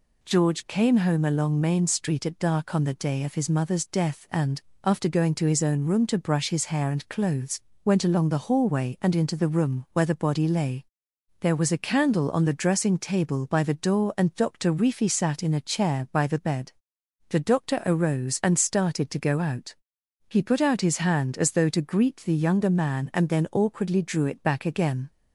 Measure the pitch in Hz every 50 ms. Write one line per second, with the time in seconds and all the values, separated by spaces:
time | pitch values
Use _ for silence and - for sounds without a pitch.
0 | _ _ _ _ _ - 196 180 170 170 165 - - - - 185 220 254 254 220
1 | 180 180 170 156 156 151 147 151 151 151 151 147 151 160 175 180 175 170 - -
2 | - - 139 143 - 165 170 _ - 170 160 156 156 - - 160 147 143 135 _
3 | - 143 139 135 139 143 - 160 147 160 160 156 160 - 185 170 - _ - 196
4 | 175 156 143 - - _ - 165 147 135 139 - _ - - _ - 190 196 -
5 | - 180 - 170 165 165 156 - 165 156 156 147 160 151 147 143 143 151 185 220
6 | 233 - - 185 - - 151 147 147 - 175 156 - - 160 151 143 139 143 143
7 | - _ - - 208 190 147 131 131 135 - - _ - - - _ 214 196 196
8 | - 180 175 180 160 156 156 147 - - 254 269 262 208 151 135 131 127 - _
9 | - 190 170 170 160 151 170 156 170 156 151 170 160 139 131 127 127 _ _ 170
10 | 165 160 165 - - 151 147 156 156 160 170 170 151 131 127 135 - _ _ _
11 | _ _ _ _ _ _ _ _ - 170 165 151 165 156 170 156 - - - 269
12 | 294 294 226 175 143 135 - 165 165 160 147 - - 180 190 - - 214 185 165
13 | - - 196 190 165 - 143 135 131 - - 156 156 156 147 151 - 185 196 208
14 | 208 202 - - 185 170 _ - 226 - - _ - 180 160 165 214 254 240 -
15 | 226 190 - - 185 160 147 - 180 160 156 151 - - - - 208 170 139 135
16 | 131 - - 156 147 147 156 151 _ 165 143 127 127 - _ _ _ _ _ _
17 | _ _ _ _ _ _ - 165 147 - 240 262 _ - 277 - - 185 170 160
18 | 175 160 143 131 127 131 131 - - 185 175 - - - - 208 190 180 156 -
19 | 180 - - 147 - 151 143 151 175 156 127 120 - - - _ _ _ _ _
20 | _ _ _ _ _ _ - 208 190 - 247 269 302 285 262 196 - 175 156 -
21 | 165 180 170 147 135 131 127 - 165 - - 175 165 160 - 175 147 - - 190
22 | 240 262 - - - 180 165 151 156 165 180 202 202 190 180 175 160 143 135 131
23 | 135 - - 180 175 156 165 160 156 - - 196 208 220 _ - 208 180 180 190
24 | 170 - - 160 147 139 - - - - 139 139 - 175 151 - 175 151 131 131
25 | 135 143 _ _ _ _